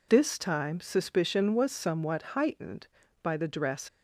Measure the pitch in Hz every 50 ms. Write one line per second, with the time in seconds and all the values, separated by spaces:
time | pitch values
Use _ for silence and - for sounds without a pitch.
0 | _ _ 226 254 294 - - - - 190 165 151 139 147 160 175 - - - 190
1 | - - - 185 170 - - 196 196 208 220 233 262 269 - - - 175 160 160
2 | 160 156 160 156 - - - 269 302 311 - _ - 87 95 - - _ _ _
3 | _ _ _ _ - 170 160 151 165 156 - 160 147 135 135 - - - _ _